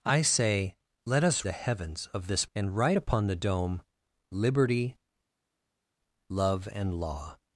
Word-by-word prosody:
I 145 +4 +4
say 105 - +3 0.3
let 135 +6 +3
us 165 -12 +3
the 95 -3 -3
heavens 85 -9 -5
of 95 -3 -6
this 100 -2 +1
and 100 -1 -3
write 160 - +4
upon 110 - +1
the 95 - -1
dome 90 -1 -2 0.5
"Liberty, 125 +3 +2 1.3
love 95 0 0
and 100 -4 -3
law." 80 -2 -7
100 Hz, 135 wpm, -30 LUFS, 90-120 Hz, 1.3 s, I